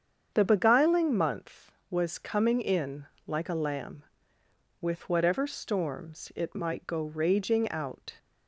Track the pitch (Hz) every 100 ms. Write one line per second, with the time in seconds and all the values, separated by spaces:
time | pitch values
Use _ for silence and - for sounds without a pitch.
0 | _ _ _ - 196 202 220 247 320 349
1 | 320 220 156 107 - - - _ _ 175
2 | 170 - - 208 226 240 - 185 139 139
3 | 143 _ - 156 170 165 151 143 - 147
4 | _ _ _ _ _ _ _ _ 170 170
5 | - 170 170 180 285 - - 196 160 -
6 | 160 156 - - 170 - 170 151 - 165
7 | 156 156 165 202 190 226 226 160 139 -
8 | - - _ _